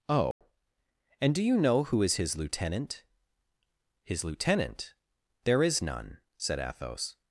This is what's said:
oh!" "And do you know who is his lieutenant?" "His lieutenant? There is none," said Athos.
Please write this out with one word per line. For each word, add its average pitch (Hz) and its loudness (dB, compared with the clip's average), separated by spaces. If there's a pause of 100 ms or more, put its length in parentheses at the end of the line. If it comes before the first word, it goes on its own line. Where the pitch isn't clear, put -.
oh!" 117 0 (720)
"And 143 2
do 190 -2
you 240 4
know 139 4
who 117 2
is 95 4
his 82 -2
lieutenant?" 82 -4 (1000)
"His 87 -6
lieutenant? 80 -2 (500)
There 127 2
is 165 0
none," 58 -8 (180)
said 73 -4
Athos. 64 -8 (140)